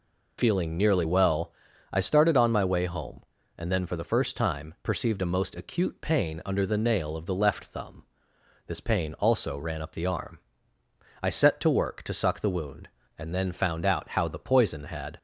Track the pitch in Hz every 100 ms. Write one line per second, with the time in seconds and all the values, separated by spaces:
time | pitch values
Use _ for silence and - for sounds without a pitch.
0 | _ _ _ - 120 98 82 82 104 95
1 | 82 92 92 78 82 _ _ _ _ 95
2 | - 151 160 139 120 110 95 90 90 82
3 | 64 55 _ _ _ - 87 92 92 82
4 | 82 120 135 - 104 71 76 - - 101
5 | 117 101 90 92 95 - - - 185 -
6 | - 156 82 80 - 98 98 107 113 104
7 | 78 80 85 95 104 - - - 104 87
8 | _ _ _ _ _ _ - - - 104
9 | 78 - 107 113 - 71 80 80 78 -
10 | 87 90 - 87 _ _ _ _ _ _
11 | _ - 95 - 143 - 165 120 73 -
12 | - 98 95 - 104 90 73 71 76 _
13 | _ - 78 90 92 87 90 82 95 80
14 | - - 85 78 - 131 110 73 73 78
15 | 71 76